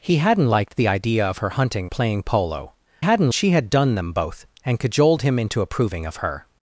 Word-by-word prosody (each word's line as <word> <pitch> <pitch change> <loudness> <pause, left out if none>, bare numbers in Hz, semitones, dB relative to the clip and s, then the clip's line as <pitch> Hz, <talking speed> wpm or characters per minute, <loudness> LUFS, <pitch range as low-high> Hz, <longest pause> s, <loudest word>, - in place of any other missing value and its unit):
He 175 -2 +2
hadn't 175 - +3
liked 105 -2 0
the 120 -4 +2
idea 110 +2 +1
of 95 - -3
her 100 - -3
hunting 110 -9 -2
playing 105 +2 -2
polo, 80 -10 -3 0.3
hadn't 175 - +3
she 200 -2 +2
had 155 - +2
done 135 -4 +3
them 85 -3 -5
both - - -5 0.2
and 120 -3 -1
cajoled 150 +5 +3
him 135 -3 +2
into 110 -1 -2
approving 95 -4 -3
of 80 - -9
her. - - -6
115 Hz, 205 wpm, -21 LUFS, 100-140 Hz, 0.3 s, hadn't